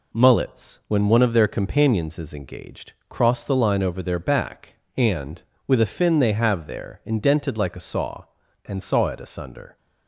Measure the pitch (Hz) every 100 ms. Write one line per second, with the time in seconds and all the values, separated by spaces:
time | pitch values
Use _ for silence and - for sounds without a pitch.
0 | _ 110 127 104 - - - - _ 104
1 | 104 117 123 113 104 - 98 143 147 98
2 | 80 82 78 76 67 58 50 - - _
3 | _ - 120 127 - 131 110 98 92 90
4 | 87 87 85 143 71 - - _ _ -
5 | 120 82 69 80 _ _ - 127 110 -
6 | 175 160 120 107 113 95 78 58 50 -
7 | - 110 139 147 139 110 92 87 - -
8 | 64 50 - _ _ _ - 98 - 131
9 | 87 62 64 - 69 58 50 _ _ _